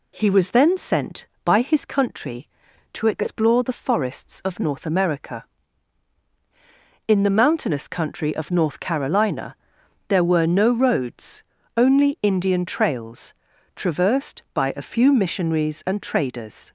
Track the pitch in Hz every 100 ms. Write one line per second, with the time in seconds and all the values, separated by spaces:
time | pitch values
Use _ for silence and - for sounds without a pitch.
0 | _ - 208 190 180 240 311 370 - 160
1 | 131 - - _ - 202 254 311 - -
2 | 262 - - 120 - _ _ _ _ -
3 | 220 - 220 - 226 240 247 - - 214
4 | 127 - - - 190 180 151 135 143 170
5 | 190 143 - 117 - _ _ _ _ _
6 | _ _ _ _ _ _ _ _ _ _
7 | - 202 196 196 262 330 220 143 - -
8 | 156 - 160 - 156 175 156 - - 160
9 | 139 190 214 127 117 - _ _ _ _
10 | _ 190 175 175 165 180 220 233 254 165
11 | 123 - - - _ _ _ - 254 277
12 | 285 - 208 190 185 180 175 - 202 127
13 | 113 117 - _ _ _ _ - 185 156
14 | 185 269 - - _ - 135 - - -
15 | 262 269 185 - 165 160 151 151 - 202
16 | - - 135 123 110 - -